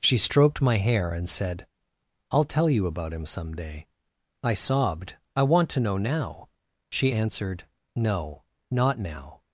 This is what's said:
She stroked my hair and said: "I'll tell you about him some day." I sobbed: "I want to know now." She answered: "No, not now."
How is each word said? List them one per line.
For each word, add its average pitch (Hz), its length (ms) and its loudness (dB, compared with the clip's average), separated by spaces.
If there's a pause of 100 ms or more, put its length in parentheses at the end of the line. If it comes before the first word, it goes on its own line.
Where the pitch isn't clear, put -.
She - 160 2
stroked 147 440 4
my 123 160 4
hair 98 340 0
and 87 180 -2
said: 90 380 -4 (640)
"I'll 143 120 4
tell 156 260 0
you 107 180 2
about 80 260 -4
him 80 120 -6
some 82 280 -6
day." 78 340 -10 (560)
I 117 100 2
sobbed: 101 640 0 (200)
"I 143 80 2
want 165 280 4
to - 80 -2
know 101 180 0
now." 117 520 -4 (400)
She 131 240 0
answered: 107 540 -2 (300)
"No, 90 480 -2 (280)
not 127 260 0
now." 76 440 -10 (120)